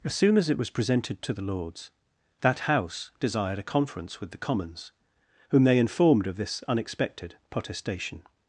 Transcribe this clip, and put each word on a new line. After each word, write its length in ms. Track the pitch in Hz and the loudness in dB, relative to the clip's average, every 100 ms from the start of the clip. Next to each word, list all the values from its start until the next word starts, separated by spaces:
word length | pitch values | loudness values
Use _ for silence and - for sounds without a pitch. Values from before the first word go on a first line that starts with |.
As 120 | - | -6
soon 200 | - 202 | 2 4
as 140 | 214 156 | 6 4
it 80 | 147 | 0
was 140 | 117 | -2
presented 500 | - 117 123 - 104 | -2 2 2 0 -8
to 120 | - | -6
the 120 | 104 | -4
lords, 460 | 98 92 85 - - _ _ _ _ _ | -4 -4 -6 -10 -20 _ _ _ _ _
that 200 | 127 127 | 0 2
house 520 | - 147 87 - - _ | 0 0 0 -10 -14 _
desired 380 | 123 110 95 98 | -2 0 -2 -4
a 120 | - | -2
conference 520 | 147 143 - 85 - | 0 0 -4 -12 -12
with 80 | 92 | -12
the 80 | - | -8
commons, 540 | - 113 82 82 - _ _ _ _ _ _ | -2 -2 -4 -12 -18 _ _ _ _ _ _
whom 140 | 139 | 6
they 140 | 131 127 | 6 6
informed 480 | 120 - 175 120 95 | 2 4 6 6 2
of 120 | 92 | -6
this 260 | 101 - - | -6 -6 -4
unexpected 680 | 117 - - 135 - 87 - _ | -4 -4 -4 -6 -4 -14 -16 _
protestation. 720 | 117 - - - 92 - 82 _ _ | -8 -8 -8 -6 -6 -8 -12 _ _